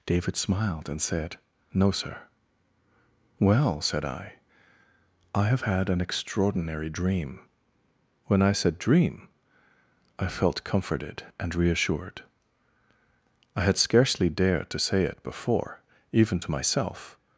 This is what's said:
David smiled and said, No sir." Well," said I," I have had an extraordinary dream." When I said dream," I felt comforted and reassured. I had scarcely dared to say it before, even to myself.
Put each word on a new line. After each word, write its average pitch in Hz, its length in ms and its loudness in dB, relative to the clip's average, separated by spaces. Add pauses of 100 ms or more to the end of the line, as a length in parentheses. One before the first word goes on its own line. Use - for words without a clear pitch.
David 87 300 0
smiled 95 540 -2
and 76 120 -6
said, 80 360 -4 (360)
No 98 180 4
sir." - 320 -8 (1160)
Well," 101 420 4
said 76 220 -2
I," 69 300 -8 (1000)
I 101 140 2
have 123 140 2
had 95 280 0
an 90 120 2
extraordinary 82 880 -2
dream." 87 520 -2 (840)
When 98 160 4
I 98 100 4
said 87 260 0
dream," 131 520 0 (920)
I 95 80 -2
felt - 360 -2
comforted - 600 -4 (160)
and 85 160 -6
reassured. 85 680 0 (1300)
I 104 60 -2
had 95 160 2
scarcely 117 520 4
dared 92 420 0
to - 80 -6
say 95 240 0
it - 200 -4
before, - 580 -4 (300)
even 104 280 4
to - 120 -6
myself. - 680 -4 (200)